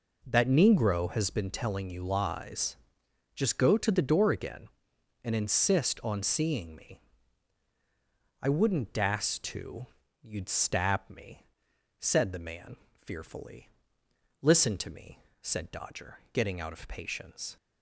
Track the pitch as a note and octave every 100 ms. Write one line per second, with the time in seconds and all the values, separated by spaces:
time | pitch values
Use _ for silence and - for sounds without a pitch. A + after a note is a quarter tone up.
0 | _ _ - A#2+ A#2+ C3+ G#3+ F#3+ G#2+ F2
1 | F2 A2 G2 - F#2+ - A#2 G2 F#2+ F2+
2 | F#2 G2 F#2 E2+ - - - - _ _
3 | _ _ _ - C3+ - C3 A3 - F#3
4 | C3 D#3+ G#3 A2 D2 G#1+ - _ _ _
5 | _ _ A2+ A2+ G#2 - - F#3 B2 -
6 | A#2 G2+ G2 - D#3+ C3 E2 D#2 - -
7 | _ _ _ _ _ _ _ _ _ _
8 | _ _ _ _ C#3 D3 A3 F3 A2+ G#2+
9 | G2 G#2 - - - - - F#2 B2+ _
10 | _ _ A#2+ G#2+ F#2+ - - F#2+ F#2 G2
11 | - F#2 - - _ _ _ _ _ _
12 | - E3 G#2+ E2+ E2 E2+ - - _ _
13 | - E2 D#2+ - - - - _ _ _
14 | _ _ _ _ C#3 E3 A#2+ F#2 E2+ D2
15 | - - _ _ - F2 E2 - - -
16 | - - _ - G2+ F2+ D#2+ E2 - -
17 | F2 - F2+ - - - _ _